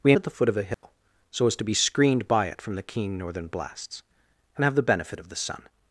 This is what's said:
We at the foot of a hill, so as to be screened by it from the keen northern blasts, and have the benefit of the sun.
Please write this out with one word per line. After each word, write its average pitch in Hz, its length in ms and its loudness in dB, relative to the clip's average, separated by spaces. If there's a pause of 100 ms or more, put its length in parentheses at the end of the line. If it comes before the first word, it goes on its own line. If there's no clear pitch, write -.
We 139 120 8
at 139 80 0
the 147 60 -6
foot 123 180 0
of 107 100 0
a 101 60 -2
hill, - 280 -10 (380)
so - 160 0
as 113 100 2
to - 80 -6
be 107 100 0
screened 135 520 2
by 107 200 2
it - 140 -10
from 107 140 -8
the 95 80 -6
keen 98 340 -6
northern 87 300 -8
blasts, - 560 -10 (540)
and 143 80 0
have 139 120 2
the 143 60 4
benefit 101 380 0
of 85 80 -18
the 98 80 -14
sun. - 280 -8 (260)